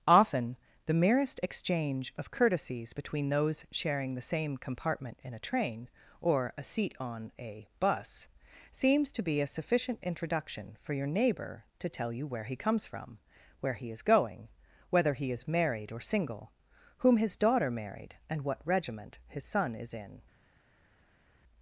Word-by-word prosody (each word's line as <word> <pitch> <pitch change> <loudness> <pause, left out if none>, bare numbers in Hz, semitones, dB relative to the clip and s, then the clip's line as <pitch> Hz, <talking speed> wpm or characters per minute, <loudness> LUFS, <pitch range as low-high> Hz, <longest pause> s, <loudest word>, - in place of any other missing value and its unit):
Often, 135 - +7 0.3
the 160 - +2
merest 240 +11 +4
exchange 150 -8 -1
of - - -8
courtesies 140 - +2
between 145 0 -4
those 150 +2 +1
sharing 140 -5 -1
the 125 - -6
same 155 -1 0
compartment 130 -1 -5
in 130 -2 -10
a 110 - -10
train, 125 - -2 0.3
or 140 -8 +2
a 145 - -8
seat 200 +6 0
on 115 -3 -7
a 110 -3 -12
"bus," 195 +1 +1 0.4
seems 280 +1 +4
to 230 - -1
be 150 -4 0
a 145 - +1
sufficient 240 - 0
introduction 160 - -4
for 150 - -6
your 140 0 -2
neighbor 215 - 0
to 175 - -3
tell 120 -6 -2
you 135 +6 -5
where 120 -5 -6
he 130 +3 -5
comes 220 - +2
from, 120 -3 -10 0.4
where 130 -1 -1
he 120 -2 -9
is 110 - -7
going, 195 - +4 0.4
whether 170 -6 +4
he 135 -1 -3
is 120 0 -4
married 155 -11 0
or 115 +1 -8
single, 215 - 0 0.5
whom 255 -2 +7
his 220 -3 +4
daughter 215 - +4
married, 105 -3 -9
and 155 -2 -3
what 135 -1 -3
regiment 125 - -1
his - - -3
son 115 - +1
is 120 0 -1
in. 105 -3 -12
145 Hz, 160 wpm, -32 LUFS, 120-180 Hz, 0.5 s, Often